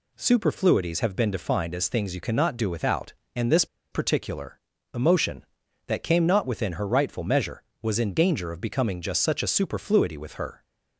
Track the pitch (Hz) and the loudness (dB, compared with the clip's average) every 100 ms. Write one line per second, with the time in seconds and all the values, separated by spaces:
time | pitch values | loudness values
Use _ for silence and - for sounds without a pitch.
0 | _ - - 240 170 - 185 117 87 82 | _ -8 2 4 4 2 4 4 2 -2
1 | 110 92 110 95 - 117 85 87 - 120 | -2 0 0 0 0 0 0 -2 -2 -2
2 | 101 87 - 113 165 120 104 82 135 85 | -2 -4 -2 0 0 0 -2 0 0 -2
3 | - - _ - 120 165 - _ _ - | -4 -18 _ -2 2 2 2 _ _ -6
4 | - 147 - 78 69 - _ _ _ 117 | -2 -2 -2 -8 -8 -14 _ _ _ 0
5 | 139 180 - 67 - _ _ _ - 101 | 2 2 0 -6 -16 _ _ _ -6 -6
6 | - 170 165 196 131 113 104 85 101 120 | 2 2 4 2 0 -2 -2 -2 0 0
7 | 147 - 85 135 90 - _ _ 110 104 | 0 -4 0 0 0 -10 _ _ -2 0
8 | 110 92 185 127 87 82 110 - 117 90 | 0 2 2 2 -2 -4 -4 -2 -2 -2
9 | 90 85 - 151 - - 196 101 - 202 | -4 -2 -2 -2 -2 0 0 -2 2 2
10 | 98 76 76 - 73 - _ _ _ | 2 -4 -10 -8 -8 -8 _ _ _